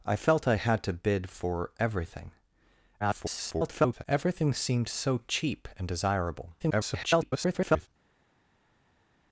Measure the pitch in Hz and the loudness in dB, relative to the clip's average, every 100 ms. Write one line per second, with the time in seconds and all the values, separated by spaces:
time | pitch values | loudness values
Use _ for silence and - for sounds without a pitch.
0 | - 104 - 160 131 110 120 110 - 87 | 0 2 4 4 4 4 4 2 0 0
1 | 107 101 92 - 90 87 - - 117 101 | 2 2 -2 -4 -2 -2 -4 -2 -2 -2
2 | 82 80 87 - _ _ _ _ _ _ | -6 -10 -16 -18 _ _ _ _ _ _
3 | 104 - - - - 80 160 - 127 - | -2 0 -4 -6 -4 -2 -2 2 0 0
4 | - 143 180 - 151 123 - 123 113 - | -2 0 0 0 0 0 0 0 0 -2
5 | 139 123 - - 156 - - - 90 87 | -2 -2 -2 -2 -2 -4 -10 -10 -6 -2
6 | 98 98 87 80 82 - 160 107 - - | 0 2 0 -4 -14 -4 0 0 0 -4
7 | - 165 - 139 180 - 190 160 - _ | 2 2 2 -2 -2 -2 0 0 0 _
8 | _ _ _ _ _ _ _ _ _ _ | _ _ _ _ _ _ _ _ _ _
9 | _ _ _ | _ _ _